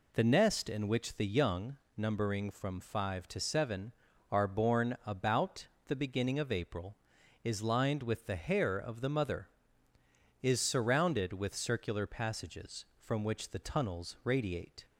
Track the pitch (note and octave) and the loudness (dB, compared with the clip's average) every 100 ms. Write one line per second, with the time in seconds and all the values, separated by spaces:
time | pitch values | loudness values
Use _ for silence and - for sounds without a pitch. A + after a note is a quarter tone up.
0 | _ - A#2 D3 G#3+ - - G#2+ G#2 A2+ | _ 4 6 8 6 2 -4 -2 2 0
1 | - - G#2 A2+ C3 F2+ A2+ C#3 _ - | 0 -2 2 4 2 2 -4 -10 _ -4
2 | G#2+ G#2 G#2 G2+ G2+ - G2+ F#2 - G#2+ | -2 0 0 0 -2 -6 -6 -6 -4 -4
3 | G2 F#2 - - - D#3 C#3+ F#2+ G#2+ - | -2 -4 -6 -6 -2 0 0 -4 -6 -14
4 | _ _ _ G2+ G2+ G2 A2+ A#2 A#2 B2 | _ _ _ 0 2 2 4 4 2 -2
5 | - G2 G#2+ A#2 F#3 - - _ - C3+ | -6 -2 2 2 0 -6 -18 _ -6 -4
6 | C#3 B2+ B2+ C#3 C#3+ G2 E2+ F2 F2+ - | -2 0 0 0 0 0 -2 -8 -10 -14
7 | _ _ - _ A#2 G2+ A2 A#2 C3+ C#3+ | _ _ -20 _ -4 -2 2 2 2 0
8 | A#2 A2+ - F2+ C3+ G3+ C3 F#2+ - A2+ | -2 -2 -2 -6 0 0 2 0 -4 -4
9 | C3+ D3 C#3+ F2+ G2 _ _ _ _ _ | -2 0 -2 -4 -8 _ _ _ _ _
10 | _ _ _ _ B2+ B2 - C3+ A2+ C3+ | _ _ _ _ 0 2 2 0 2 4
11 | F3 A#2 F#2 F#2+ G2 - - A#2 - G#2 | 4 2 0 -2 -4 -4 -2 -2 0 -2
12 | G2+ - A2+ A2 F2 - - - - _ | -2 -2 -4 -4 -8 -12 -12 -14 -16 _
13 | - A2+ G#2+ A2 - - - D#3 A#2+ F2 | -4 -2 0 -2 -4 -8 -4 -2 -2 -4
14 | F2 - A#2 C3+ G2+ E2+ E2+ - - | -10 -6 0 0 0 -4 -6 -18 -20